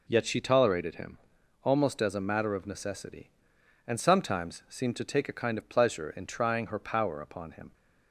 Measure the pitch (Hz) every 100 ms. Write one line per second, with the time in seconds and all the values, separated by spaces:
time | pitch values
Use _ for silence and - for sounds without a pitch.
0 | - 113 - 127 - 131 120 87 82 -
1 | 82 78 _ _ _ _ 127 139 139 -
2 | 107 98 98 107 107 98 98 92 101 95
3 | - 80 - _ _ _ _ _ - 117
4 | - 190 - 95 85 - _ - 127 -
5 | - 143 - - 120 110 - - 120 -
6 | 76 - 92 - 117 113 107 104 - 113
7 | 104 73 76 92 80 - 80 _ _ _
8 | _